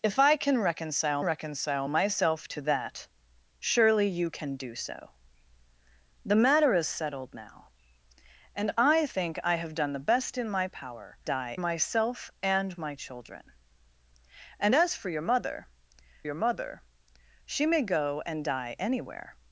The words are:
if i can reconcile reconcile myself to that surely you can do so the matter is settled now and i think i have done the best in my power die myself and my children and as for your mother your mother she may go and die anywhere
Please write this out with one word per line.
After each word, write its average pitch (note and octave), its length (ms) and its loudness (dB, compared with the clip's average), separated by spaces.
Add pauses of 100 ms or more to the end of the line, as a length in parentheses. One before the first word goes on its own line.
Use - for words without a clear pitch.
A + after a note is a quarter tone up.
if G#3 140 2
i C#4+ 180 8
can C#4 220 2
reconcile D#3 640 0
reconcile D3 680 -2
myself D#3+ 600 0
to - 160 -8
that C3+ 440 -2 (520)
surely A3 480 4
you F3 240 0
can C#3+ 240 -6
do B2 220 -10
so - 340 -10 (1120)
the G3+ 120 2
matter C#4 360 6
is E3+ 140 2
settled C#3 480 -6
now G#2+ 360 -16 (840)
and G#3 220 0
i D4+ 280 4
think F3 380 -2
i E3+ 140 2
have D#3+ 180 -6
done D3+ 160 0
the C#3 80 -4
best A3+ 380 0
in A#3 120 -2
my F#3+ 200 -2
power A#2+ 560 -12
die C3 320 -2
myself F3+ 720 -2 (100)
and F#3+ 380 0
my D3+ 160 -6
children B2 560 -14 (1080)
and G#3 120 4
as E4 220 4
for - 160 -6
your D#3 160 -4
mother A3+ 400 0 (560)
your D3 160 -4
mother G#3 420 -2 (640)
she - 200 -2
may D#4+ 180 2
go D3+ 420 0
and D#3 180 -4
die C3 340 -4
anywhere E3 600 -6 (140)